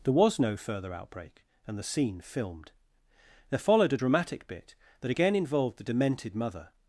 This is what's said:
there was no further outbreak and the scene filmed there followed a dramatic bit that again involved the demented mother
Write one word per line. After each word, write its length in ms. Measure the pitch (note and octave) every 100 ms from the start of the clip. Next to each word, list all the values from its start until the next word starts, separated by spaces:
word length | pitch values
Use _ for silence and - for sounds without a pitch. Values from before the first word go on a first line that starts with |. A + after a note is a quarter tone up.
there 100 | -
was 260 | C3+ G#3 -
no 180 | A#2 G2+
further 360 | - G2+ F#2
outbreak 500 | F2 - F#2 E2 _ _ _ -
and 120 | G#2
the 40 |
scene 380 | - - B2+ F#2
filmed 520 | - C3+ G2+ E2 - _ _ _ _ _ _ - _
there 80 | -
followed 340 | - A3 F3
a 60 | C3+
dramatic 520 | B2+ D#3 E3+ - -
bit 280 | F2+ - - _ _
that 100 | B2
again 260 | B2+ F3+
involved 420 | G3+ D#3 D3 B2+ -
the 60 |
demented 520 | A2+ A#2+ C3+ C3 A2+
mother 340 | G2+ A#2 F2 - _